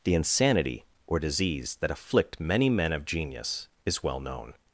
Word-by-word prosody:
The 90 - +3
insanity 80 - +3 0.2
or 85 - 0
disease 75 -3 -1
that - - 0
afflict - - 0
many 105 +12 +3
men 85 -10 +2
of 75 -2 -4
genius 80 -5 -4 0.2
is - - -1
well 65 - -2
known. 65 -2 -10
80 Hz, 165 wpm, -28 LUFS, 70-90 Hz, 0.2 s, The